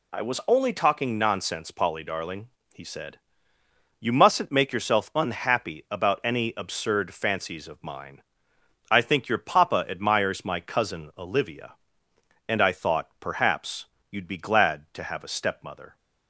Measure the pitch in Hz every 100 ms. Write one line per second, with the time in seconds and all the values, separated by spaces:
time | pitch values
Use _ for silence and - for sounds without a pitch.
0 | _ 98 110 127 - 247 262 190 156 151
1 | 131 110 107 95 - 82 80 - 90 80
2 | 80 80 82 98 113 _ _ - 87 78
3 | 76 - _ _ _ _ _ _ _ _
4 | 113 127 196 - 202 135 139 120 - 110
5 | - 156 160 - 131 123 90 78 _ 98
6 | 104 98 117 120 113 - 90 - 117 104
7 | 90 - 107 95 - 82 78 71 78 69
8 | 69 67 _ _ _ _ _ _ _ 113
9 | - 143 - 110 - 180 175 95 - 92
10 | 104 107 98 92 98 87 - - 101 90
11 | 76 - 87 123 110 71 - - _ _
12 | _ _ _ _ - 110 95 90 92 80
13 | - _ 90 - 117 76 - - - _
14 | _ 101 87 92 90 107 90 76 73 -
15 | 82 82 - - - - 80 73 - _
16 | _ _